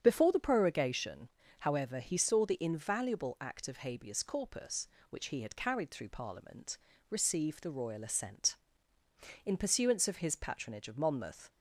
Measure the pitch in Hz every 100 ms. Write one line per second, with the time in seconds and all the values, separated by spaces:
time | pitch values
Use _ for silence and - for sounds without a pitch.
0 | 240 - 330 381 - 240 185 156 131 127
1 | - 69 120 _ - - 147 147 127 127
2 | - 180 - 220 214 185 165 165 180 208
3 | 254 214 131 - 131 - - 131 135 120
4 | 113 101 - 285 262 - - - - -
5 | - - - 139 107 - 247 254 151 -
6 | 110 - 117 90 - - - - _ _
7 | _ 214 - 170 156 151 170 135 117 107
8 | 110 - 98 101 - - _ _ _ _
9 | _ _ - - - 190 208 - 247 214
10 | - 180 165 - - - - 104 - 113
11 | 156 135 90 - - _